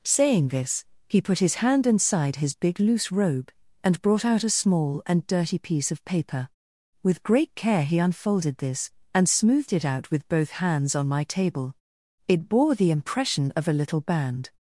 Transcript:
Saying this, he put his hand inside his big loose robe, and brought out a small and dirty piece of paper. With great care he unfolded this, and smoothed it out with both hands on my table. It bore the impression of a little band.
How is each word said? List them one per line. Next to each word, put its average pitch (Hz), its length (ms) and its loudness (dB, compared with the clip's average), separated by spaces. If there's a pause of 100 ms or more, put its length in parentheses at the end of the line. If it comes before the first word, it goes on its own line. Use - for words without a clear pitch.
Saying 254 440 2
this, 131 360 -4 (240)
he 196 140 2
put 185 200 0
his 180 160 0
hand 262 300 2
inside 175 520 0
his 147 180 -2
big 175 240 -2
loose 214 320 0
robe, 175 400 -2 (320)
and 185 180 2
brought 208 220 2
out 226 220 0
a 220 40 -2
small 160 560 0
and 175 220 0
dirty 175 300 -2
piece 151 340 -4
of 156 140 -8
paper. 147 420 -4 (560)
With 180 200 0
great 269 300 2
care 190 300 0
he 165 140 0
unfolded 175 600 0
this, 131 320 -6 (220)
and 190 140 4
smoothed 254 460 2
it 165 100 0
out 135 260 -4
with 147 200 -2
both 160 220 0
hands 151 440 0
on 143 120 0
my 143 180 -2
table. 147 500 -4 (520)
It 180 200 0
bore 269 280 2
the 180 160 2
impression 151 640 -2
of 160 120 -2
a 156 60 0
little 147 280 -2
band. 131 500 -4 (160)